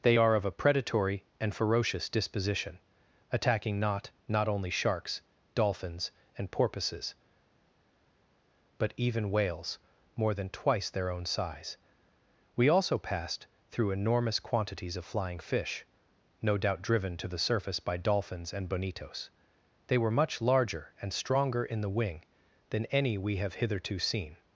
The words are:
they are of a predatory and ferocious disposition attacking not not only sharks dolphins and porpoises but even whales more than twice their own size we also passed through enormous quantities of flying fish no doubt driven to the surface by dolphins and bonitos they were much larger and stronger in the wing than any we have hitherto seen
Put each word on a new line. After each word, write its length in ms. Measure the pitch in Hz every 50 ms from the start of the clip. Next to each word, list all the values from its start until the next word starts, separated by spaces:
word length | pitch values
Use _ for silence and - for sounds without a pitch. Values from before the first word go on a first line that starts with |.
| -
they 140 | 123 120
are 180 | 117 113 113 110
of 120 | 104 95
a 60 | 101
predatory 720 | - - - 143 143 139 123 - - 107 98 95 98 101 _ _ _ _
and 140 | 110 107
ferocious 560 | - - 113 107 113 120 117 - - 87 - -
disposition 720 | - 113 101 - - 107 92 101 101 - - 82 85 - _ _ _ _ _ _ _ _ _ _
attacking 480 | - 120 - 127 117 107 - 110 101 101
not 320 | 107 104 101 101 - - _ _ _ -
not 200 | 110 107 107 107
only 220 | 104 101 95 90
sharks 520 | - - - 113 95 87 - - - - _ _ _ _ _ _ _
dolphins 560 | 120 110 104 95 - - 87 85 87 - - _ _ _ _ _
and 160 | - 101 95
porpoises 640 | - - 127 113 - 104 - - - 82 - - - _ _ _ _ _ _ _ _ _ _ _ _ _ _ _ _ _ _ _ _ _ _ _ _ _ _ _ _ _ _ _ _
but 160 | _ 110 104 -
even 340 | - 123 120 110 113 107 101
whales 480 | 98 107 104 90 85 80 90 - - - _ _ _ _ _ _ _
more 180 | - 110 110 104
than 140 | 101 95 95
twice 420 | - - - 143 123 104 - -
their 180 | - 95 92 92
own 160 | 90 90 87
size 520 | - - - 92 82 78 78 - - - _ _ _ _ _ _ _ _ _ _ _ _ _ _ _ _
we 120 | - 123 139
also 300 | 160 190 185 - 143 107
passed 480 | - - 101 87 82 82 - - - _ _ _ _ _
through 200 | - - 110 98
enormous 500 | 98 98 101 110 120 120 120 117 107 -
quantities 560 | - - - 113 104 - 101 - 92 87 87
of 80 | 90 85
flying 340 | - - 107 95 90 87 85
fish 460 | - - 135 113 - - - - - _ _ _ _ _ _ _ _ _ _ _
no 160 | - 107 104
doubt 240 | 101 104 101 95 85
driven 360 | 92 - 117 107 95 92 87 87
to 100 | - 95
the 100 | 87 85
surface 400 | - - 120 104 - 98 - -
by 180 | _ 90 90
dolphins 560 | 90 87 104 104 101 98 - 95 87 85 - -
and 140 | 98 95
bonitos 640 | 87 92 90 95 95 87 - 73 67 - - - - _ _ _ _ _ _ _ _ _ _ _
they 100 | - 131
were 140 | 123 117 110
much 300 | 113 135 156 - - -
larger 520 | 117 120 131 131 123 - - 80 - - _ -
and 120 | - 98 -
stronger 500 | - - - 131 135 139 135 120 120 123
in 180 | - 117 107
the 80 | 104 98
wing 360 | 98 113 113 95 80 78 - _ _ _ _ _ _ _ _ _
than 140 | - 107 113
any 300 | - - 139 139 127 107
we 200 | 98 92 104 104
have 180 | 87 101 95 -
hitherto 420 | - 123 104 104 92 - - 104
seen 400 | 90 - - - 110 85 76 78 - _ _ _